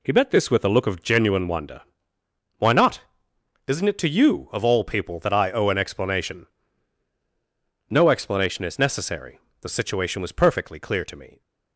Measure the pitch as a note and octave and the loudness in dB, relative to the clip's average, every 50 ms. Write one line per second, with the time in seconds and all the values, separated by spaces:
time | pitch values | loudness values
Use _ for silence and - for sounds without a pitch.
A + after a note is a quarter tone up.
0 | _ - C#3+ A3+ C#4 - - - - - B2 A2 - G2 G#2 B2+ - A2 F#2+ F2 | _ 2 2 2 2 4 0 0 2 2 0 0 2 4 2 2 2 2 -6 -6
1 | _ - A2+ A#2 A2+ G#2 F#2+ F#2 F#2 F2 E2+ D#2+ D2+ B1+ C2 B1+ - _ _ _ | _ 0 2 2 4 2 2 0 -2 -2 -4 -6 -6 -10 -16 -18 -20 _ _ _
2 | _ _ _ _ _ _ _ _ _ _ _ _ A2 A2+ D#3+ B3+ E4+ B3 - - | _ _ _ _ _ _ _ _ _ _ _ _ 2 4 4 4 4 2 0 -4
3 | _ _ _ _ _ _ _ _ _ _ _ _ _ - C#3 D#3+ F#3+ G#3 G3+ - | _ _ _ _ _ _ _ _ _ _ _ _ _ -6 -4 -2 -2 -2 -2 -2
4 | - D#3 D3 G3+ C#4 D4+ G3 - C2 - - G#2+ G2+ A#2+ A#2+ A#2 G2 - - G#2 | -4 -2 2 4 4 4 2 0 -6 -8 -6 -2 2 2 2 2 2 -2 -4 -6
5 | F#2 - E2+ E2 - - G2+ G#2 G2 F#2+ F#2 A#2 G#2 G2+ F#2+ G2 G2 - - - | -4 -6 -10 -6 -4 0 2 2 0 0 0 0 0 2 2 0 -2 -4 -4 -6
6 | F#2+ F#2 F#2+ F#2 F2 - F#2 F2 - _ _ _ _ _ _ _ _ _ _ _ | -4 -2 -2 -2 -4 -6 -12 -14 -18 _ _ _ _ _ _ _ _ _ _ _
7 | _ _ _ _ _ _ _ _ _ _ _ _ _ _ _ _ _ _ G#2+ C#3 | _ _ _ _ _ _ _ _ _ _ _ _ _ _ _ _ _ _ 2 4
8 | E3+ D#3+ C3+ - - - G#2 G2 F#2+ F#2 - - F#2+ F2 - - C3+ C#3 - - | 4 4 4 2 -2 -4 -2 0 0 -2 -2 -4 -8 -8 -2 -2 -2 0 0 -6
9 | F#2+ - F2 D2+ C2 B1+ - _ _ _ _ _ - - - - A#2 - - F#2+ | -6 -6 -8 -8 -10 -18 -20 _ _ _ _ _ -12 -8 -6 -6 -4 -4 -2 -2
10 | F#2 F2 - G2+ F2+ F2 - - E3+ F3 - - - - E2 D2+ - - G#2+ F#2 | -2 -2 -4 -6 -6 -8 0 2 2 2 2 0 -8 -8 -16 -16 -6 -4 -4 -4
11 | E2 - - C#2+ C2+ - - _ _ _ _ _ _ _ _ | -4 -6 -12 -18 -20 -20 -20 _ _ _ _ _ _ _ _